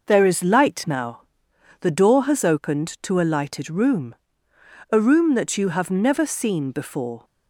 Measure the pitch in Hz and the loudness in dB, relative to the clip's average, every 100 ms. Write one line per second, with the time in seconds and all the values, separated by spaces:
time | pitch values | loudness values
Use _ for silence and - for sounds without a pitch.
0 | - 202 196 175 180 233 285 - - 135 | 4 4 4 2 2 4 2 0 -6 -4
1 | 120 117 _ _ _ _ _ _ - 151 | -6 -10 _ _ _ _ _ _ -4 2
2 | 196 269 269 294 180 156 - 147 156 - | 4 4 2 0 0 0 -2 -4 -6 -10
3 | - 185 165 151 143 - 143 165 262 214 | -4 -2 0 -2 -4 -10 -8 -2 0 0
4 | 120 - _ _ _ _ _ - - 220 | -6 -16 _ _ _ _ _ -20 -2 2
5 | 220 311 339 240 - - 196 160 180 190 | 4 4 4 0 -2 -2 -2 -2 -2 0
6 | 240 294 302 - 226 175 135 135 - 151 | 0 0 -2 -2 -2 -2 -4 -6 -8 -8
7 | 120 117 _ _ | -8 -10 _ _